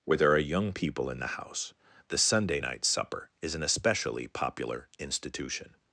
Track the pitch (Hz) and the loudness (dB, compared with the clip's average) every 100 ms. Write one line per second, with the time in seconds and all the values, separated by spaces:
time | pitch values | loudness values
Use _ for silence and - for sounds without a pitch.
0 | - 78 76 76 73 85 104 90 78 65 | 2 6 8 6 4 0 0 0 -2 0
1 | 65 64 58 - - - - _ _ - | -4 -4 -6 -6 -8 -8 -8 _ _ -20
2 | _ - - 110 95 73 65 60 - - | _ 2 4 4 2 0 -2 -2 0 0
3 | - - - _ 80 80 76 - 117 104 | -2 -8 -10 _ -6 -2 0 2 2 0
4 | - 58 62 - 62 - 60 60 - - | -2 -4 -8 -4 -4 -4 -6 -6 -10 -12
5 | 71 - 71 - 65 - - _ _ | -6 -6 -6 -8 -8 -8 -10 _ _